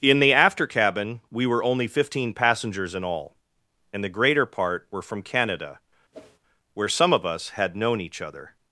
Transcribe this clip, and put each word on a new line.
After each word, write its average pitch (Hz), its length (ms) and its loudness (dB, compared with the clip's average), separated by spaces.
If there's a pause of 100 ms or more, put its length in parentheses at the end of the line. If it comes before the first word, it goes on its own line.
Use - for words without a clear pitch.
In 139 180 6
the 139 140 6
after 165 320 4
cabin 107 640 0
we 120 160 -4
were 117 180 0
only 123 240 0
fifteen 131 460 -2
passengers 98 640 0
in 92 80 -6
all, 82 320 -6 (580)
and 101 100 -6
the 98 60 -4
greater 127 380 2
part 90 420 -4
were 95 140 -8
from 104 180 -8
Canada, 90 560 -4 (960)
where 104 140 -2
some 170 240 4
of 120 140 2
us 82 240 -4
had 95 260 -2
known 113 240 0
each 85 220 -10
other. 71 320 -14 (180)